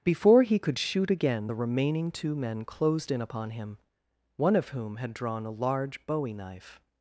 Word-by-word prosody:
Before 205 Hz, +8 st, +8 dB
he 225 Hz, -4 st, +3 dB
could 165 Hz, -7 st, -2 dB
shoot 190 Hz, +1 st, 0 dB
again 120 Hz, -, 0 dB
the 115 Hz, -, -4 dB
remaining 135 Hz, +8 st, -1 dB
two 155 Hz, -2 st, -4 dB
men 115 Hz, -5 st, -5 dB
closed 155 Hz, +2 st, -1 dB
in 125 Hz, -4 st, -1 dB
upon 110 Hz, -1 st, -7 dB
him, 105 Hz, -2 st, -11 dB, 0.6 s
one 180 Hz, +9 st, +4 dB
of 185 Hz, -, +2 dB
whom 110 Hz, -6 st, -8 dB
had 125 Hz, -2 st, -8 dB
drawn 110 Hz, -2 st, -5 dB
a -, -, -7 dB
large 130 Hz, +4 st, -3 dB
bowie 145 Hz, -7 st, -3 dB
knife. 95 Hz, -2 st, -15 dB
130 Hz, 190 wpm, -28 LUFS, 110-155 Hz, 0.6 s, Before